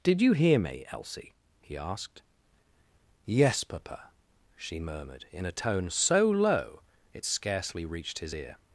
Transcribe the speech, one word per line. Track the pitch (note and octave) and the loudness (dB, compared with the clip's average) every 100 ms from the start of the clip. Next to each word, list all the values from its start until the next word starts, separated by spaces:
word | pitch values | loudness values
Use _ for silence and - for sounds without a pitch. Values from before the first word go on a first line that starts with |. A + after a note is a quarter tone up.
"Did | - F3+ | 4 6
you | B3+ | 6
hear | E3 E3 C3 | 6 6 6
me, | D#2+ C2 C2 | 4 -6 -10
Elsie?" | A2 - - - _ _ _ | -12 -10 -14 -16 _ _ _
he | - D2 | -12 -8
asked. | D#2+ G2 - - _ _ _ _ _ _ _ _ _ _ - | -6 -6 -10 -16 _ _ _ _ _ _ _ _ _ _ -2
"Yes, | A#2 C#3 - | 4 4 4
papa," | - - - - - _ _ _ _ _ | -6 -10 -10 -14 -16 _ _ _ _ _
she | - E2 | -10 -8
murmured, | D#2+ D#2 C#2+ C2 - | -6 -8 -10 -16 -16
in | F2 F2+ | -8 -6
a | |
tone | - A#2+ G2 F2+ | -4 -2 -2 -2
so | - - F#3 A3 | -2 2 4 4
low | G3+ G#3+ B2+ A1+ - _ _ _ | 4 2 2 -2 -14 _ _ _
it | - | -10
scarcely | - - G2+ G2 - F2 E2 | -6 -4 -2 -2 -4 -6 -6
reached | E2 - - | -6 -8 -8
his | D#2+ | -8
ear. | D#2 B1+ - _ | -8 -10 -14 _